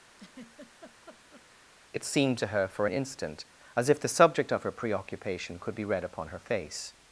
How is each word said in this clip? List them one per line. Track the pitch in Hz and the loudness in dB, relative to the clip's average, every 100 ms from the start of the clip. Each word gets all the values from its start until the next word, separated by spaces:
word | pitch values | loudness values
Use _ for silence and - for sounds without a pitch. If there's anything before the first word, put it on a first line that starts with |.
| - - 196 - 233 - 254 - 320 - - - - 285 - - - - - | -20 -20 -20 -18 -20 -20 -20 -20 -20 -20 -20 -20 -20 -20 -20 -20 -20 -20 -10
It | - | -8
seemed | - 151 135 120 | 0 4 4 4
to | 107 | 2
her | 104 95 | 2 0
for | - | 2
an | 104 | 2
instant | 113 135 - 80 76 - - - | 2 -4 -6 -8 -8 -16 -20 -4
as | - 123 | 0 4
if | 147 | 4
the | 123 | 2
subject | - 170 156 127 | 6 6 6 0
of | 113 | -2
her | 104 | -2
preoccupation | - 117 95 - 98 107 90 - 104 | -4 -2 -2 -4 -8 -6 -6 -6 -8
could | - | -6
be | 104 104 | -6 -2
read | 95 | -2
upon | 87 - 78 | -2 -8 -8
her | 85 | -10
face. | - 107 76 - - - - | -4 -4 -4 -12 -12 -16 -20